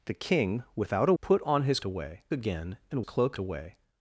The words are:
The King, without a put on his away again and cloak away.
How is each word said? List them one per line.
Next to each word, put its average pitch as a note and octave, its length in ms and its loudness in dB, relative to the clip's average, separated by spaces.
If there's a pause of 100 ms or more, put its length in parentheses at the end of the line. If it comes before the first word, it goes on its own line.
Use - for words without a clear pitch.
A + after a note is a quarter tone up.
The - 80 -4
King, A2+ 500 0 (120)
without G#2+ 340 2
a F#3+ 120 6
put G3 220 4
on C#3+ 200 2
his C3+ 200 2
away F2+ 460 -6
again G#2 460 -4 (140)
and C3 120 -2
cloak B2 380 0
away. E2+ 400 -6 (240)